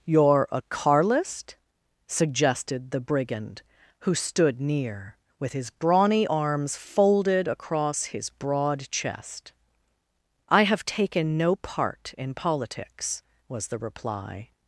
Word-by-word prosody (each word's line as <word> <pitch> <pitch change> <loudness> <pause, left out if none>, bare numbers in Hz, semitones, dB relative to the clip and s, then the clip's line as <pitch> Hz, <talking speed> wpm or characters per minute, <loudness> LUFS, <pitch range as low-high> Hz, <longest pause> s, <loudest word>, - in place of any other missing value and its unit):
"You're 145 -4 +6
a 130 - -3
Carlist?" 195 - +1 0.5
suggested 135 -3 0
the 135 0 -2
brigand, 125 -5 -4 0.4
who 185 - 0
stood 155 -7 +2
near, 120 -8 -4 0.2
with 130 -3 -6
his 130 -4 -5
brawny 195 - +4
arms 150 -2 -1
folded 200 -2 +3
across 150 -3 -2
his - - -6
broad 140 -1 -2
chest. - - -5 1.0
"I 200 +4 +7
have 215 0 +2
taken 175 -6 0
no 170 +4 +3
part - - -5
in 130 +1 -7
politics," 145 -5 -4 0.3
was - - -6
the 120 - -6
reply. 110 -1 -9
145 Hz, 115 wpm, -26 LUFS, 130-175 Hz, 1.0 s, I